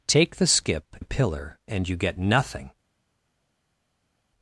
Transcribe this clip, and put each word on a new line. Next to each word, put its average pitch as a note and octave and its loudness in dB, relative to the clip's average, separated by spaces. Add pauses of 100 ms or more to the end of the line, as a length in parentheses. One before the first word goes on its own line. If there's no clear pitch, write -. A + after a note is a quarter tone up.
Take E3 2
the F#3 2
skip - 0
a - -14
pillar, D2+ -2
and F#2 -4
you F2+ -2
get F2 -2
nothing! F#2+ 0 (1700)